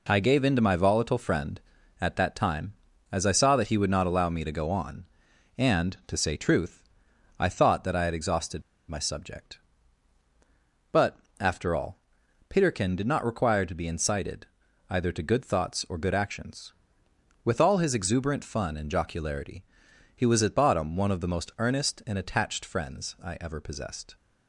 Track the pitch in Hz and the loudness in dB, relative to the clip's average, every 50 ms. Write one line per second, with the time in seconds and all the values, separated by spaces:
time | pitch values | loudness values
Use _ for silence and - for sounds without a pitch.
0 | _ - 104 101 92 123 139 147 131 139 139 123 113 101 92 85 92 98 104 113 | _ 2 2 4 4 4 4 4 4 4 4 4 4 4 4 6 4 4 4 4
1 | 117 - 127 117 - - 92 76 71 85 92 - _ _ _ _ _ _ _ _ | 2 0 -2 -2 0 0 -2 0 -2 -4 -10 -12 _ _ _ _ _ _ _ _
2 | 90 85 - - 92 - - - 113 92 78 73 - 104 - _ _ _ _ _ | -4 -2 0 0 0 0 0 -2 -2 -2 0 -2 -6 -10 -12 _ _ _ _ _
3 | _ _ - 98 90 101 90 - 139 135 139 127 104 - 110 104 101 95 98 95 | _ _ -4 0 2 2 4 4 4 4 4 4 2 2 2 2 2 2 2 2
4 | 92 87 87 90 87 85 85 82 78 78 73 80 76 80 95 98 80 - 69 - | 2 2 2 2 2 0 0 -2 -4 -4 -4 -2 -2 -2 -2 -2 -4 -6 -12 -16
5 | 90 _ _ _ _ _ _ _ _ _ _ - 127 131 101 85 85 92 92 - | -18 _ _ _ _ _ _ _ _ _ _ -2 0 2 2 2 0 -2 -4 -8
6 | _ - 95 - - 85 76 - - - 165 107 82 - - _ _ _ _ _ | _ -8 -4 -2 -2 -2 -2 -2 2 2 2 2 2 -4 -10 _ _ _ _ _
7 | _ _ _ _ _ _ _ - 90 90 - - 147 123 90 78 - 95 87 90 | _ _ _ _ _ _ _ -2 -2 -2 2 4 4 4 4 2 0 -2 0 0
8 | 87 85 82 82 78 98 87 85 - - - 80 - _ _ _ _ - 78 76 | 0 0 -2 -2 -2 -2 -2 -2 -2 -6 -10 -12 -12 _ _ _ _ -10 -8 -6
9 | - - 76 73 - - - - _ _ - _ _ _ _ _ _ _ _ _ | -6 -6 -6 -6 -10 -12 -16 -16 _ _ -20 _ _ _ _ _ _ _ _ _
10 | _ _ _ _ _ _ _ _ _ _ _ _ _ _ _ _ _ _ - 165 | _ _ _ _ _ _ _ _ _ _ _ _ _ _ _ _ _ _ 2 4
11 | 135 104 - _ _ _ _ _ 101 92 87 - - 87 82 71 64 76 - _ | 4 4 0 _ _ _ _ _ 0 0 0 0 -2 -2 0 0 -2 -6 -12 _
12 | _ _ _ _ _ _ _ _ _ _ - 196 196 175 - - 104 92 92 87 | _ _ _ _ _ _ _ _ _ _ 2 2 2 2 2 0 -2 -2 0 0
13 | 101 120 156 131 - 117 113 - 135 120 107 101 95 80 95 80 85 82 85 85 | 0 -2 -2 0 -2 -4 -2 0 2 2 2 2 0 -2 -4 -6 -6 -6 -4 -2
14 | - - 104 101 85 - - - - _ _ _ _ _ _ _ _ _ 95 92 | -2 -2 -2 -2 -4 -6 -8 -12 -16 _ _ _ _ _ _ _ _ _ -4 0
15 | 85 90 82 - 80 - 113 123 - - 104 92 87 90 - - - _ 95 85 | 0 0 -2 -4 0 0 0 0 2 0 -2 -2 -2 -2 -6 -8 -8 _ -6 -2
16 | 87 92 87 98 101 - - - - - - - - - _ _ _ _ _ _ | -2 0 0 0 0 -2 -6 -14 -14 -14 -16 -16 -18 -20 _ _ _ _ _ _
17 | _ _ _ _ _ _ _ _ _ 117 113 - 156 185 208 185 170 147 127 110 | _ _ _ _ _ _ _ _ _ -2 2 4 4 4 6 4 2 0 0 -2
18 | 92 92 113 131 123 139 143 127 - - - 113 98 78 78 76 76 76 87 87 | 0 0 0 0 0 0 -4 -4 -6 -6 -4 -2 -2 -2 -4 -6 -6 -2 -2 -2
19 | 78 - - 85 76 78 73 69 69 - 64 92 _ _ _ _ _ _ - - | -2 -2 -6 -6 -4 -4 -4 -6 -8 -10 -14 -18 _ _ _ _ _ _ -20 -20
20 | - _ _ _ 123 117 117 107 110 98 - 131 139 143 101 82 78 78 82 92 | -20 _ _ _ 2 4 4 4 2 2 2 4 4 4 4 2 -2 -2 -2 -2
21 | 101 101 98 87 90 87 87 85 - - _ - 113 120 131 135 143 - - - | 0 0 0 -2 -2 -2 -2 -4 -6 -8 _ -4 -2 -2 0 0 -2 -4 -6 -6
22 | - - 101 95 90 - - 117 107 - - - - - - 95 76 65 69 - | -8 -6 -6 -6 -6 -2 -2 -2 -2 -2 -6 -10 -12 -6 -4 -4 -4 -4 -10 -12
23 | - - - _ - 90 82 - - 80 78 76 - - 73 69 60 - - - | -12 -12 -12 _ -12 -10 -10 -8 -8 -8 -8 -8 -10 -10 -10 -10 -10 -10 -12 -14
24 | - - - _ _ _ _ _ _ | -18 -18 -20 _ _ _ _ _ _